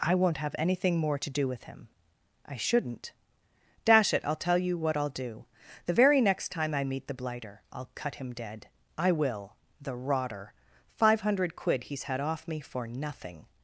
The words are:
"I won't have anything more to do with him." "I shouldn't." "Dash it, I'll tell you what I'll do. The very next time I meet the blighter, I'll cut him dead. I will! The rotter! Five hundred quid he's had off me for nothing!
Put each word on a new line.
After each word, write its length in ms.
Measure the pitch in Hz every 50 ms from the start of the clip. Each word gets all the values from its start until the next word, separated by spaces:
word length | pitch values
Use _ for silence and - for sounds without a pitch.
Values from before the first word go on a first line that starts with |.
| -
"I 120 | 156 180
won't 220 | 180 185 175 156
have 180 | - 151 147 -
anything 400 | - 156 175 185 - - 180 175
more 220 | 165 156 151 147 139
to 100 | - 147
do 180 | 131 147 139
with 180 | 131 127 - -
him." 240 | - - - - - _ _ _ _ _ _ _ _ _ _ _
"I 120 | - 139
shouldn't." 560 | 113 - - - 240 175 123 120 - - - _ _ _ _ _ _ _ _ _ _ _ _ _ _ _
"Dash 300 | 220 226 220 202 - -
it, 100 | - -
I'll 100 | - 156
tell 220 | - - 175 175
you 180 | 180 185 180 180
what 220 | 170 160 160 156
I'll 160 | 147 147 147 131
do. 320 | - 127 120 110 113 120 _ _ _ - - - - _
The 80 | -
very 300 | 170 208 254 285 294 277
next 260 | 240 202 185 - - -
time 260 | - 170 156 156 156
I 100 | 139 139
meet 220 | 135 135 135 131
the 140 | - 131 -
blighter, 400 | 127 123 123 123 117 104 101 - _ _
I'll 200 | - 131 127 - _
cut 200 | - - 147 -
him 180 | - 139 123
dead. 360 | 120 - 117 104 110 110 - - _ _ _ _ _
I 160 | - 170 185
will! 440 | 175 151 151 131 113 104 101 101 - _ _ _ _ _
The 180 | 143 139 123
rotter! 580 | 123 127 135 143 131 127 123 113 98 98 - _ _ _ _ _ _ _ _
Five 320 | _ - 226 220 220 214
hundred 340 | - 208 202 185 185 170 -
quid 300 | - - 180 147 127 -
he's 200 | - 143 139 -
had 180 | - 131 131
off 260 | 139 151 160 156 - -
me 140 | 160 156
for 240 | 143 - - 127 120
nothing! 580 | 113 117 127 147 147 143 - - 87 90 78 - _ _ _